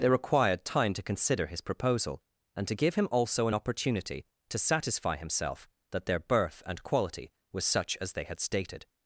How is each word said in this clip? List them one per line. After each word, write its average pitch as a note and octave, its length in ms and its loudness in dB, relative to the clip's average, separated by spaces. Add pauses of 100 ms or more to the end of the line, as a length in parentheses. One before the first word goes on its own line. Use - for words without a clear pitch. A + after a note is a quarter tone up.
They B2+ 80 4
required B2 560 4
time A2+ 300 2
to G2+ 80 -2
consider F#2+ 460 0
his E2+ 120 -8
proposal, A2 600 -2 (340)
and G2+ 120 -4
to G#2+ 140 -2
give E3 140 2
him G#3 160 2
also A#2+ 360 2
an G#2+ 80 2
opportunity G#2+ 720 -2 (240)
to D3+ 100 -2
satisfy B2+ 580 -2
himself D2+ 500 -6 (220)
that F#2 160 -4
their F2 140 0
birth G2 480 0
and F2+ 160 -8
quality F#2+ 480 -2 (200)
was F#2 140 -4
such - 340 0
as F#2+ 140 -6
they D#2 120 -6
had E2 140 -10
stated. - 460 -4 (200)